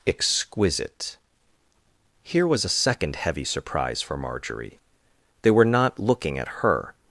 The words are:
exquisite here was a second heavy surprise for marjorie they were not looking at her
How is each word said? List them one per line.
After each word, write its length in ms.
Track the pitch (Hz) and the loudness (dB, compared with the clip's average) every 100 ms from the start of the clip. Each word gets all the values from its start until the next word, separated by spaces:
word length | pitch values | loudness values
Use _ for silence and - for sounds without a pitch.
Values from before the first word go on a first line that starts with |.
| - | -2
exquisite 1080 | - - - - - 98 - - _ - - _ _ _ _ _ _ _ _ _ _ | -2 -2 -4 -6 -2 -2 -2 -8 _ -14 -14 _ _ _ _ _ _ _ _ _ _
here 240 | - 170 175 | -2 0 2
was 160 | 131 | 2
a 60 | 98 | 0
second 460 | - - 123 80 | 0 0 0 -4
heavy 280 | - 85 76 | -2 -4 -4
surprise 580 | 65 - - 76 64 58 | -4 -6 -4 -4 -2 -6
for 160 | - 71 | -6 -6
marjorie 640 | 65 64 - 57 55 - _ _ _ _ _ _ | -6 -8 -10 -12 -12 -16 _ _ _ _ _ _
they 100 | 113 | 4
were 140 | 110 | 6
not 340 | 117 120 127 - | 6 6 2 0
looking 380 | 104 123 80 67 | 0 0 0 -4
at 100 | 60 | -8
her 460 | - 117 69 50 - _ | -2 0 0 -2 -18 _